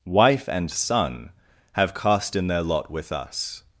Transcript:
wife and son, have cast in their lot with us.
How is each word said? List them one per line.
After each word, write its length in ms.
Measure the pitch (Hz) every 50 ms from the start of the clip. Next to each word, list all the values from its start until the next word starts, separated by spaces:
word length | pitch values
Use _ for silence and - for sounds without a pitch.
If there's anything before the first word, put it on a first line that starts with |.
| _
wife 420 | 90 90 101 113 135 139 127 -
and 240 | - 85 90 87 80
son, 580 | - - - - 120 117 87 67 62 58 - - _ _ _ _ _ _ _ _ _
have 200 | 104 98 90 -
cast 420 | - - 107 104 101 - - -
in 120 | 98 90
their 140 | 90 87 87
lot 300 | 85 82 82 76 - -
with 200 | 80 80 76 -
us. 520 | 82 71 64 - - - - - - - _ _ _ _